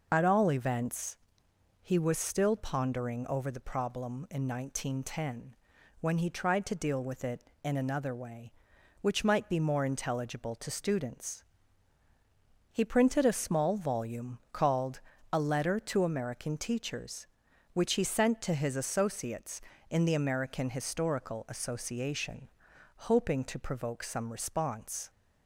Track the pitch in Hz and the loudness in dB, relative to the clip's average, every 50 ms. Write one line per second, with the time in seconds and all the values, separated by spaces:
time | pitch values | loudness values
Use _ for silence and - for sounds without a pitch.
0 | _ _ 156 160 170 180 196 214 214 175 143 131 120 135 123 120 120 120 - - | _ _ 2 4 6 6 6 6 6 4 2 2 2 0 0 0 -2 -2 -4 -6
1 | - - - _ _ _ _ _ _ _ _ _ _ _ _ _ _ - 185 175 | -8 -10 -12 _ _ _ _ _ _ _ _ _ _ _ _ _ _ 0 2 2
2 | 160 160 160 - - - - 190 196 208 220 214 - - - 135 127 131 123 127 | 4 2 0 0 -2 -2 2 2 4 4 2 0 -2 -2 0 0 0 0 0 0
3 | 123 120 120 120 123 - 135 135 127 143 120 123 - - - 131 123 120 120 123 | -2 -2 -4 -4 -2 -2 -2 -2 -2 -4 -6 -6 -10 -4 -4 -2 -2 -2 -4 -6
4 | 127 120 123 127 156 - - 139 135 131 120 123 131 139 _ - - 139 135 135 | -6 -6 -6 -8 -8 -6 -4 -2 -2 -2 -2 -4 -6 -8 _ -8 -6 -4 -4 -4
5 | 131 - - 165 156 143 120 117 123 131 - _ _ _ _ - - - _ - | -6 -6 -6 -4 -4 -4 -6 -8 -12 -16 -20 _ _ _ _ -20 -20 -20 _ -4
6 | - 160 165 170 170 175 - - - 180 180 208 196 - 214 160 - 147 139 131 | -2 0 2 2 0 -2 -2 -2 0 2 2 2 0 -2 -4 -2 0 0 0 0
7 | 127 131 127 - - 123 120 - _ _ _ _ - 147 143 139 131 131 135 147 | -2 -4 -6 -4 -4 -6 -6 -6 _ _ _ _ -2 0 0 2 0 0 -2 -2
8 | 143 139 123 120 123 120 117 117 117 117 - - _ _ - - - - _ - | -2 -4 -6 -6 -10 -12 -12 -14 -16 -18 -20 -20 _ _ -20 -20 -20 -20 _ 0
9 | - 202 196 - - 214 208 208 220 - 180 160 156 156 147 143 139 135 135 - | 0 0 2 4 4 4 4 4 2 2 2 2 4 4 4 4 2 2 0 -2
10 | - 143 120 123 123 117 - 123 - 139 117 - - 147 - - - 196 202 190 | -2 -2 -2 -2 -2 -6 -8 -6 -6 -6 -6 -4 -8 -8 -8 -4 0 0 0 0
11 | 147 113 - - - - - - _ _ _ _ _ _ _ _ _ _ _ _ | 0 -4 -8 -10 -10 -12 -12 -12 _ _ _ _ _ _ _ _ _ _ _ _
12 | _ _ _ _ _ _ _ _ _ _ _ _ _ _ _ - 220 226 - 247 | _ _ _ _ _ _ _ _ _ _ _ _ _ _ _ 0 0 4 6 6
13 | 247 254 - 302 269 240 202 - - - 170 156 151 165 208 214 170 147 123 113 | 6 8 6 6 4 6 4 4 -2 0 2 2 4 2 0 0 0 0 0 0
14 | 113 113 117 120 120 123 123 - _ _ - - 156 143 135 127 131 131 135 - | -2 -4 -6 -6 -8 -8 -10 -12 _ _ -2 2 4 4 4 2 0 -2 -6 -10
15 | - - - - - - - 160 151 147 151 147 147 170 190 220 - - - 202 | -16 -20 -20 -20 -6 -2 0 0 2 2 2 2 2 2 0 -2 -4 0 2 2
16 | 180 170 156 135 123 123 123 - - 156 151 151 - - 233 226 - - - 120 | 2 2 0 -2 -2 -4 -6 -4 -4 -4 -4 -4 -2 -2 -2 -2 -2 -6 -6 -6
17 | 120 120 - - - _ _ _ _ _ _ _ _ _ _ 180 180 - - - | -8 -10 -12 -14 -14 _ _ _ _ _ _ _ _ _ _ 0 0 2 2 0
18 | 185 - - - 214 226 226 - - - 165 139 151 143 127 135 131 - - 196 | 0 2 4 4 4 4 4 0 0 -2 0 2 0 0 0 -2 -4 0 0 2
19 | 196 208 - - - 120 110 - _ - - - - - - - - - - 165 | 2 0 0 -6 -6 -6 -6 -8 _ -12 -14 -14 -14 -18 -20 -20 -10 -2 2 2
20 | 170 165 160 147 143 139 131 131 131 131 - - 135 131 120 135 - - - - | 4 4 4 4 2 2 2 0 -2 -2 -2 -2 -2 -2 -2 -4 -6 -4 -2 0
21 | 165 165 151 127 - - 113 110 - - 127 - - - 123 117 - - 123 120 | 0 0 0 -2 -4 -6 -8 -8 -8 -10 -8 -8 -6 -6 -6 -6 -6 -6 -4 -2
22 | 127 143 147 - - - 117 113 131 - _ _ - - - - - - _ - | -2 -2 -2 -2 -4 -6 -8 -12 -14 -18 _ _ -20 -20 -20 -20 -20 -20 _ -16
23 | - - 226 240 - - 151 131 127 - - 143 - - 143 120 - 120 120 - | 0 4 4 4 4 4 0 0 0 -2 -6 -6 -4 -4 -4 -2 -2 -6 -6 -6
24 | - - - 123 117 113 117 110 - - - 165 160 143 110 110 98 - - - | -10 -6 -4 -4 -4 -4 -6 -6 -8 -4 -2 -2 -2 -2 -4 -6 -10 -10 -8 -8
25 | - - _ _ _ _ _ _ _ | -10 -12 _ _ _ _ _ _ _